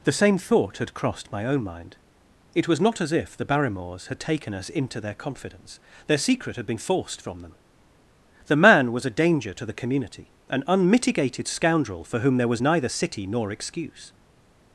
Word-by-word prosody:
The 150 - +3
same 200 +5 +4
thought 225 +6 +1
had - - -6
crossed - - -5
my 100 +2 -6
own 135 0 0
mind. 85 -3 -13 0.6
It 165 0 +1
was 165 0 +2
not 225 +3 +3
as 170 -4 -2
if 160 -3 -2
the - - -5
Barrymores 95 -11 -2
had 130 - -9
taken 155 -8 -4
us 95 -2 -8
into 130 -7 -5
their 105 -1 -7
confidence. - - -12 0.3
Their 150 - +4
secret 255 - 0
had 120 - -8
been 115 -2 -5
forced 185 - -3
from 90 -1 -12
them. 85 - -20 0.9
The - - +4
man 120 - +9
was 125 +1 -4
a 135 - -2
danger 155 - +1
to 90 - -10
the 110 -2 -10
community, 130 +1 -5 0.2
an 135 0 -2
unmitigated 185 - +2
scoundrel 145 - 0
for 120 +9 -4
whom 130 +1 +3
there 120 -1 +2
was 120 0 -1
neither 155 +5 +2
city 140 - -4
nor 110 0 -3
excuse. 105 - -9
135 Hz, 190 wpm, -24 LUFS, 110-165 Hz, 0.9 s, man